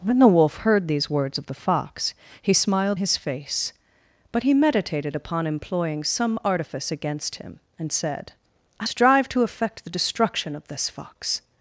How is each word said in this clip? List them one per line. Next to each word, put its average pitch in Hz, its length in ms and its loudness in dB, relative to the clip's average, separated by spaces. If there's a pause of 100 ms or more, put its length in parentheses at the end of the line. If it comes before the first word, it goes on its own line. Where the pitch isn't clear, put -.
When 233 140 2
the 254 100 10
wolf 165 300 6
heard 202 300 2
these 147 240 -2
words 139 260 -2
of 139 80 -8
the - 80 -8
fox, - 600 -4 (260)
he 196 120 2
smiled 196 460 0
his 185 180 -2
face; - 560 -6 (640)
but 233 100 0
he 269 100 2
meditated 202 640 2
upon 165 320 -4
employing 156 560 -4
some 226 400 -2
artifice 175 480 -4
against 151 460 -6
him, - 240 -16 (180)
and 160 140 -6
said, - 400 -6 (480)
"I 214 80 -4
strive 254 440 4
to 247 160 0
effect - 400 -6
the 175 100 -12
destruction - 640 -2
of 151 100 -12
this - 240 -6
fox." - 520 -8 (180)